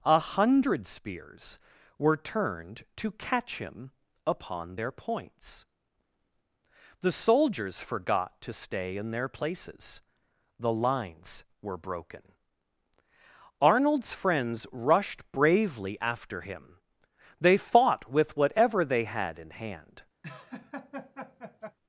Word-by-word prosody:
A 155 +1 +7
hundred 255 - +3
spears - - -9 0.4
were 155 +2 +4
turned 115 - -5
to 215 -1 -4
catch 240 +4 -3
him 130 +2 -12 0.3
upon 85 +1 -4
their 115 +6 -5
points. 230 - -9 1.4
The 185 0 +2
soldiers 225 - +2
forgot - - -2
to - - -9
stay 90 +1 -5
in 110 +3 -6
their 125 +3 -2
places. 155 +6 -6 0.6
The 115 -1 0
lines 115 -8 -2 0.2
were - - -7
broken. - - -10 1.4
Arnold's 255 - +5
friends 125 -11 -1
rushed 155 +11 +1
bravely 145 - +2
after 120 0 -4
him. - - -13 0.6
They 180 +4 +8
fought 235 - +4
with 155 +2 +2
whatever 185 - +4
they 120 -4 +1
had 100 -8 -5
in 80 -1 -16
hand. 95 -5 -13
140 Hz, 100 wpm, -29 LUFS, -, 1.4 s, They